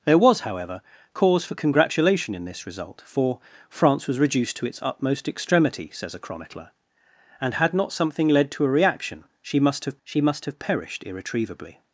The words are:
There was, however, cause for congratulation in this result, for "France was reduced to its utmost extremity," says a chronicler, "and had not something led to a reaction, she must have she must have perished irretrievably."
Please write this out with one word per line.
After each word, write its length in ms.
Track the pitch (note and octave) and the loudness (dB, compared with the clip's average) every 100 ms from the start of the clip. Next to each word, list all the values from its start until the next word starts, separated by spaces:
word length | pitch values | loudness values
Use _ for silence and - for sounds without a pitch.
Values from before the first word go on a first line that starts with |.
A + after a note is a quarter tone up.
There 120 | - E3 | 6 6
was, 240 | B3 A3+ | 6 4
however, 400 | A2+ F#2 F2+ F#2 _ - _ | -2 -6 -8 -10 _ -20 _
cause 320 | - F#3+ F3+ | 2 4 4
for 100 | - | -2
congratulation 760 | - D#3 C#3+ D3+ - E3 G3 - | -2 2 4 4 4 2 2 -2
in 120 | F#2 | -8
this 200 | F2+ F2+ | -8 -10
result, 380 | - F#2 E2+ - | -12 -10 -12 -12
for 340 | - - C3 B2 _ - _ | -6 -2 -2 -2 _ -20 _
"France 380 | - D#3 C#3 - | 2 4 4 -2
was 120 | C3 | 0
reduced 380 | C#3+ C3+ A#2+ - | 2 2 -2 -4
to 80 | |
its 160 | A#2+ - | -8 -4
utmost 460 | C3+ - C3+ C#3 - | -8 -4 -4 -2 -4
extremity," 640 | - - F3 D3+ - D#2 | -8 0 2 2 -2 -12
says 220 | - F2+ | -10 -12
a 40 | F2 | -12
chronicler, 520 | - E2 D#2+ - E2 _ _ _ _ _ _ _ | -12 -12 -12 -16 -18 _ _ _ _ _ _ _
"and 160 | C3 | -6
had 180 | - E3 | 0 0
not 200 | F3+ G3 | 0 -2
something 340 | - D#3+ D3 D#3 | -2 -2 2 4
led 240 | C#3+ C#3+ | 4 2
to 140 | - | 0
a 40 | C#3+ | 2
reaction, 560 | C#3 F#3 - - D#2 - _ | 4 2 0 -10 -12 -18 _
she 180 | - C#3+ | -2 2
must 260 | C#3+ C#3 | 2 0
have 140 | - - | -8 -10
she 180 | - D3+ | -6 0
must 240 | D3 C#3+ - | 0 -2 -10
have 140 | C#3 | -8
perished 440 | - D3 E2 - | -4 -4 -4 -12
irretrievably." 760 | - F#2 - A#2 G2+ E2+ E2 - _ | -10 -10 -4 -4 -4 -8 -16 -18 _